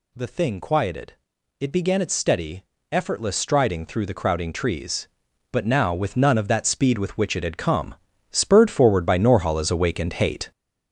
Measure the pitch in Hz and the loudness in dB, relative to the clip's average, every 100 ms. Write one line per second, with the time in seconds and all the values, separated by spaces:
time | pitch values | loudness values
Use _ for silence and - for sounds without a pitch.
0 | _ 117 120 - 165 98 - 151 104 76 | _ -10 -8 -2 -2 -4 -2 0 0 -6
1 | - _ _ _ _ _ 139 180 175 190 | -14 _ _ _ _ _ -4 -2 0 -2
2 | 185 - - 101 78 92 _ _ _ 170 | -2 -2 0 -2 -2 -10 _ _ _ -6
3 | 175 - 110 - - 143 127 82 82 113 | -4 -6 -4 -4 0 0 0 -2 -6 -4
4 | 98 92 104 87 82 - 131 80 - - | -4 -2 -2 -2 -4 -4 -4 -4 -6 -10
5 | - _ _ _ _ 120 104 139 98 87 | -10 _ _ _ _ -4 0 0 0 -2
6 | 101 127 143 117 104 110 - - 131 110 | -4 2 2 2 0 -2 -2 0 0 0
7 | 98 - 104 90 85 78 - 113 - - | -2 -2 -2 -2 -4 -4 -2 -2 -4 -14
8 | _ _ _ - - 202 226 - 120 98 | _ _ _ -6 6 6 6 6 6 6
9 | 85 90 113 117 82 78 78 85 87 82 | 2 4 6 4 2 -2 0 0 0 0
10 | 82 - 95 - - _ _ _ _ | -6 -2 -2 -2 -12 _ _ _ _